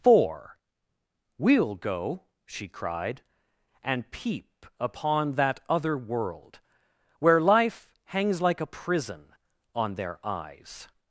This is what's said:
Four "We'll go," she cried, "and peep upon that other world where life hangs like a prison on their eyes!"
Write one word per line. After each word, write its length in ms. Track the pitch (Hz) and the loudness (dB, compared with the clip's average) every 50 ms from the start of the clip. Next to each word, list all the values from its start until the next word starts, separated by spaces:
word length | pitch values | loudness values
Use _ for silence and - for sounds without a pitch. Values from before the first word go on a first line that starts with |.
| - | 8
Four 540 | 247 233 185 110 82 78 76 - - - _ _ _ _ _ _ _ _ _ _ _ _ _ _ _ _ | 8 8 8 6 2 -4 -10 -16 -20 -20 _ _ _ _ _ _ _ _ _ _ _ _ _ _ _ _
"We'll 380 | - 135 226 285 262 160 110 104 | 0 4 4 6 6 4 0 -2
go," 480 | 95 - 107 95 87 87 110 170 185 _ _ _ _ _ | -6 -4 -4 -2 -2 -2 -4 -6 -6 _ _ _ _ _
she 200 | - - - 104 | -16 -12 -12 -12
cried, 540 | 92 - - 104 87 85 85 87 104 127 - _ _ _ _ _ _ _ _ _ _ _ _ - | -12 -10 -8 -6 -6 -4 -4 -4 -6 -8 -8 _ _ _ _ _ _ _ _ _ _ _ _ -6
"and 260 | 135 131 123 113 _ | -4 -4 -4 -6 _
peep 560 | - - - 247 196 113 - _ _ _ - - _ _ | -16 -8 -6 -6 -6 -6 -8 _ _ _ -20 -20 _ _
upon 540 | 123 120 - - - 151 151 151 151 147 135 | -8 -6 -6 -6 -2 -2 0 0 0 -2 0
that 260 | 143 139 135 131 - _ - | 0 0 0 0 -6 _ -2
other 260 | 160 170 147 160 156 | -2 -2 0 -2 -4
world 640 | 135 120 104 120 120 110 92 82 78 71 - - - _ _ _ _ _ _ _ _ _ _ _ _ | -4 -6 -6 -4 -2 -2 -4 -6 -10 -16 -20 -20 -20 _ _ _ _ _ _ _ _ _ _ _ _
where 200 | - 165 165 165 | 4 4 4 6
life 540 | 160 185 208 226 233 233 - - - _ _ _ _ | 6 6 4 4 4 0 -4 -8 -20 _ _ _ _
hangs 360 | - - 190 202 208 190 160 | -6 -4 -2 0 0 0 2
like 180 | 180 180 170 - | 0 0 0 0
a 140 | 160 - - | -6 -10 -10
prison 600 | - - 175 180 165 117 - 90 76 73 _ _ _ _ _ _ _ _ _ _ | -12 -4 -2 -2 -2 -2 -4 -10 -14 -16 _ _ _ _ _ _ _ _ _ _
on 180 | 117 110 104 98 | -2 -2 -2 -2
their 260 | 92 95 87 85 - - | -6 -6 -8 -8 -8 -6
eyes!" 600 | 107 98 87 78 76 71 - - - - - - - _ _ _ _ | -6 -6 -6 -8 -10 -16 -18 -18 -18 -18 -18 -18 -20 _ _ _ _